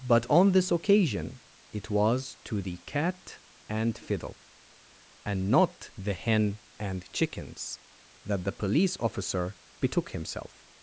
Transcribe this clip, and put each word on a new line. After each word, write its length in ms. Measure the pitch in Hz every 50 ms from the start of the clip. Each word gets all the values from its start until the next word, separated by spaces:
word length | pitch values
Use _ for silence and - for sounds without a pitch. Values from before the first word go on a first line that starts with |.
But 240 | 131 120 120 117 - -
on 220 | 143 165 190 202
this 200 | 180 190 180 -
occasion 680 | 175 165 - - 196 214 185 135 107 87 80 80 131 - - - - - - -
it 180 | - 107 - -
was 480 | 104 104 104 110 120 131 131 - - - -
to 180 | - 113 101
the 180 | 90 92 87 87
"Cat 640 | - - - 143 156 180 180 - - - - - - - - - - -
and 300 | 107 107 113 117 107 -
Fiddle," 400 | - - 104 87 - - - - - - - - - - - - - - - - - - - - -
and 260 | 104 101 95 95 98
not 400 | 117 151 185 180 - - - - -
the 160 | - 95 101
"Hen 460 | 95 - - 117 110 107 107 104 98 - - - - -
and 320 | 107 98 95 92 - -
Chickens," 720 | - - 165 156 - 101 78 - 85 - - - - - - - - - - - - - -
that 200 | 101 101 95 90
the 80 | 98
police 440 | 95 - 107 98 107 151 196 180 - -
officer 580 | 120 113 - 107 92 - - 90 90 92 104 - - - - -
betook 300 | - 131 - 175 - -
himself. 540 | - 87 78 - - - - - - - - - - -